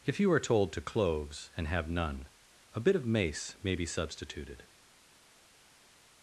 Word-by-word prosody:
If 140 - -1
you 200 -2 +6
are 155 - +7
told 110 -7 +3
to - - -5
cloves, 75 -2 -1
and 85 - -4
have 85 -1 -1
none, 80 -6 -3 0.5
a - - -4
bit 195 +13 +5
of 185 - 0
mace 110 -9 0
may 95 -1 0
be 90 -1 -3
substituted. - - -6
90 Hz, 155 wpm, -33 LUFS, 80-115 Hz, 0.5 s, are